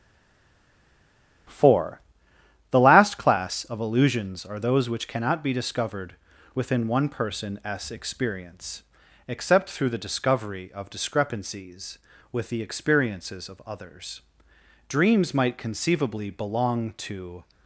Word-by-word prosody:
Four, - - +4 0.7
The 130 - +5
last 200 +10 +9
class 95 -1 +1
of 115 -2 -10
illusions 115 -5 0
are 105 +2 -10
those 125 +2 +1
which 115 -1 -5
cannot 155 +8 -2
be 135 -2 -1
discovered 110 -7 -5 0.4
within 125 -2 -1
one 130 +5 +1
person 105 -5 -6
s 100 -2 -7
experience, 90 -7 -7 0.5
except 185 +11 +2
through 140 -9 -2
the 115 - -5
discovery 105 -10 -2
of 100 0 -11
discrepancies 100 -8 -4 0.3
with 120 -2 -5
the 115 -2 -5
experiences 105 - -1
of 95 - -18
others. - - -12 0.7
Dreams 180 +4 +3
might 125 -2 +1
conceivably 110 - -2
belong 115 +3 -3
to. 90 -3 -11
115 Hz, 110 wpm, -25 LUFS, 100-130 Hz, 0.7 s, last